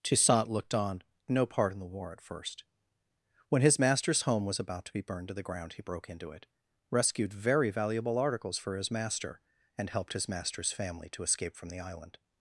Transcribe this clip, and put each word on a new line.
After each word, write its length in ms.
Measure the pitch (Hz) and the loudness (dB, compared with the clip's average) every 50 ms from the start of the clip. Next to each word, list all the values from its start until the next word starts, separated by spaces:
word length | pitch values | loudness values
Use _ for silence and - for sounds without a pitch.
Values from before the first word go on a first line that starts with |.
| - | 2
Toussaint 460 | - 139 - - - 123 113 110 | 4 4 6 8 8 6 6 4
looked 260 | 113 110 107 - - - | 2 -2 -2 -2 0 -2
on, 280 | 110 101 98 95 90 - _ _ _ _ - | 0 0 -2 -4 -6 -10 _ _ _ _ 0
no 180 | 127 131 127 | 2 2 2
part 260 | 120 - - 107 95 | 2 2 2 2 2
in 60 | 98 101 | 0 -4
the 80 | 92 | -10
war 260 | 90 92 98 92 87 | -10 -8 -8 -8 -10
at 80 | 82 - | -12 -14
first. 440 | - - - 82 - - - - - _ _ _ _ _ _ _ _ _ _ _ _ _ _ _ _ _ | -12 -12 -12 -10 -10 -10 -12 -12 -20 _ _ _ _ _ _ _ _ _ _ _ _ _ _ _ _ _
When 140 | 151 131 | 4 8
his 160 | 131 151 - - | 8 8 8 8
master's 440 | 131 127 139 - - - 156 - | 6 4 4 4 2 2 0 2
home 220 | - 139 120 107 101 | 2 2 2 2 2
was 140 | 101 95 - | -2 -2 -4
about 260 | 95 - 90 90 - | -4 -6 -6 -8 -10
to 60 | - | -6
be 80 | - 104 | -6 -6
burned 280 | 95 - 98 90 90 98 | -4 -4 -6 -6 -6 -8
to 60 | 98 | -8
the 80 | 101 | -8
ground 320 | 90 - 90 90 82 80 - | -6 -6 -6 -6 -8 -8 -10
he 80 | - | -12
broke 260 | - - 90 85 - - | -8 -6 -6 -6 -6 -10
into 220 | 85 82 90 80 | -12 -10 -10 -10
it, 160 | 76 76 - _ _ _ _ _ _ _ _ _ | -12 -14 -18 _ _ _ _ _ _ _ _ _
rescued 420 | - 120 120 - - - 110 95 | 2 4 4 4 2 0 -2 -2
very 380 | 104 101 104 120 135 156 131 107 | -2 -2 0 2 2 4 2 2
valuable 480 | 95 113 107 107 110 113 110 117 117 120 | 0 0 0 0 0 0 0 0 0 2
articles 400 | 135 147 123 110 - 95 87 - | 2 0 0 -2 -4 -6 -6 -4
for 180 | - 98 95 | -4 -4 -4
his 140 | 98 98 - | -2 -2 -2
master, 500 | 117 113 110 110 - - - 78 - _ _ _ _ _ _ _ _ - | -2 -2 -2 -4 -4 -6 -6 -8 -10 _ _ _ _ _ _ _ _ -6
and 100 | 101 95 | -6 -2
helped 240 | - 104 92 - | -2 -4 -4 -2
his 160 | - 98 - - | -4 -4 -4 -2
master's 440 | 98 87 82 - - - 85 - | -4 -4 -4 -6 -6 -4 -4 -4
family 360 | - - 101 90 85 82 82 90 | -4 -2 -4 -6 -6 -8 -10 -12
to 120 | - - | -10 -6
escape 320 | 87 - - - 92 85 _ | -2 -2 0 0 -2 -8 _
from 140 | - - 87 | -10 -12 -10
the 120 | 87 90 | -10 -8
island. 380 | 90 92 90 85 78 90 - _ _ _ _ _ | -8 -10 -10 -12 -14 -18 -20 _ _ _ _ _